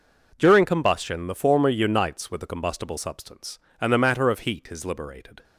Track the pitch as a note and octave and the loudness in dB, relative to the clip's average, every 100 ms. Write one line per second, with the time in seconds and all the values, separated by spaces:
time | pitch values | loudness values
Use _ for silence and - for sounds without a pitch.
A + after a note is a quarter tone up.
0 | _ _ _ - D#3+ G3+ F3+ E3+ G#2+ F#2 | _ _ _ 4 6 8 6 0 -2 -4
1 | - E2+ F2 F#2+ C#3 C#3+ C#3+ A2+ A2 G#2+ | -4 -8 -6 -2 2 4 4 2 2 2
2 | F2 - - F2 - F2 E2+ - E2 - | 0 -6 -10 -10 -8 -6 -6 -6 -10 -8
3 | - - - - - - _ _ A#2 A#2+ | -10 -12 -20 -16 -16 -16 _ _ 0 2
4 | B2+ B2 C3 G#2+ - G2 - E2 A2+ E2+ | 2 2 0 0 -4 -8 -10 -10 -8 -8
5 | D2 C2 - - _ | -10 -14 -20 -20 _